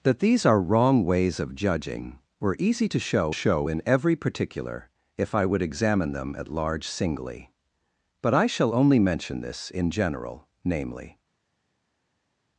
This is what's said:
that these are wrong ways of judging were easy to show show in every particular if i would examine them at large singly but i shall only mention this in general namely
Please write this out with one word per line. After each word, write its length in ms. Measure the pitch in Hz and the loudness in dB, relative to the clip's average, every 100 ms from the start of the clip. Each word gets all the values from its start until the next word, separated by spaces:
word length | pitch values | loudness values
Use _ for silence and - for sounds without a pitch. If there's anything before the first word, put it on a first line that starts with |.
that 160 | 139 123 | 2 2
these 280 | 208 240 143 | 2 4 4
are 120 | 107 | 4
wrong 460 | 85 110 127 135 | 4 4 4 4
ways 340 | 85 90 92 82 | 4 2 2 0
of 140 | 71 | -8
judging 640 | 67 101 80 71 60 62 65 _ _ | -2 -2 -2 -4 -8 -10 -16 _ _
were 160 | 104 90 | -4 0
easy 320 | 196 233 220 | -2 0 -2
to 80 | 127 | -2
show 380 | - 110 78 | 0 0 0
show 400 | 78 117 80 73 | 0 0 2 0
in 160 | 80 - | -2 0
every 300 | 131 165 165 | 2 2 0
particular 760 | 127 - 95 - 60 58 - _ _ - | -2 -4 -6 -4 -8 -10 -14 _ _ -4
if 200 | 95 110 | -2 0
i 100 | 95 | 2
would 160 | 95 | 2
examine 500 | 87 73 110 104 78 | 0 0 2 2 0
them 220 | 69 69 67 | -4 -6 -8
at 120 | - | -6
large 400 | 78 80 80 - | -4 -2 -4 -6
singly 640 | - 90 67 62 60 - _ _ _ _ _ _ _ | -4 -2 -2 -6 -12 -16 _ _ _ _ _ _ _
but 140 | 120 | 0
i 140 | 139 233 | 2 0
shall 260 | - 127 | 0 0
only 240 | 117 143 135 | 4 4 6
mention 440 | 92 87 - 64 | 4 0 -4 -8
this 280 | 60 - - | -8 -10 -8
in 220 | 90 87 | -2 -2
general 560 | 87 90 67 60 65 _ _ | 0 -2 -2 -8 -12 _ _
namely 560 | 92 80 64 60 65 _ _ _ _ _ _ _ _ _ _ _ _ _ _ | -4 -2 -4 -10 -16 _ _ _ _ _ _ _ _ _ _ _ _ _ _